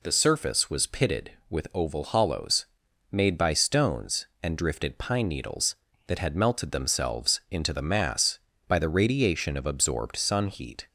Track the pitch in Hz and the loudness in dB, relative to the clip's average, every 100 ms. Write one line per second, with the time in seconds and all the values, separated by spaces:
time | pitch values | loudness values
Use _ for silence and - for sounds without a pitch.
0 | 85 - 151 156 69 - - 71 - - | 0 4 4 4 0 -2 -2 -2 -4 0
1 | 127 62 - - _ 80 - 95 80 76 | 0 0 -6 -20 _ -6 -4 -2 -2 -2
2 | 73 117 98 58 - - - _ _ _ | 0 2 2 0 0 -2 -2 _ _ _
3 | _ 98 98 82 85 76 - 143 131 62 | _ 2 2 4 2 2 2 2 2 0
4 | 50 - - _ 85 80 82 - 73 - | -4 -6 -6 _ -4 -2 -2 -2 -6 -6
5 | - 123 104 71 - - - - _ _ | -4 -2 0 -2 -6 -2 -4 -4 _ _
6 | - 87 85 76 113 120 82 69 65 - | -6 -2 -2 2 2 2 -4 -4 -2 -2
7 | 64 58 - - _ 85 80 78 73 104 | -2 -2 0 -2 _ -2 -2 -2 0 0
8 | 80 - - - _ _ _ 87 80 90 | 0 0 0 -2 _ _ _ 2 2 4
9 | 113 139 113 80 - 69 67 67 - 62 | 2 4 2 2 -2 -2 -4 0 0 0
10 | 57 - - 101 101 - 120 - - | -6 -4 0 0 0 -6 -12 -12 -18